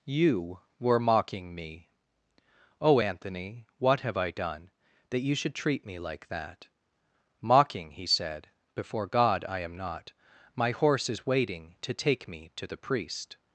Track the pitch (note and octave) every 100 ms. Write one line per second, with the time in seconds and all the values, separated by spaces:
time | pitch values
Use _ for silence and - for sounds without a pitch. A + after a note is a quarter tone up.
0 | - C#3+ E3+ G#2 E2+ F#2 _ _ A#2+ A#2+
1 | A#2 A2+ - G2+ F2+ E2+ D#2+ D#2+ _ _
2 | _ _ _ _ _ _ _ _ D3+ C3
3 | G#2+ F2+ G2 F#2 F#2 A#2 A2 _ B2+ C3+
4 | B2 G2 F2+ - F2 D#2 F2 _ _ _
5 | _ B2+ C#3 C#3+ D#3+ - D#3 C3+ G#2+ F2+
6 | E2+ D#2 - F2 D#2+ E2+ - _ _ _
7 | _ _ _ _ A2 C3 C#3+ G2 D#2+ D2
8 | F2+ - E2+ D#2 - _ _ - - A#2
9 | G2 A#2+ A#2+ F#2 - F#2+ E2+ F2 F#2 E2
10 | - _ _ - _ - A#2+ A#2+ D3+ C3+
11 | - A2 - C3 A#2+ E2+ D#2+ - - B2
12 | D3+ C3 - E2 E2 - F#2+ - - B2+
13 | D#2 - - - _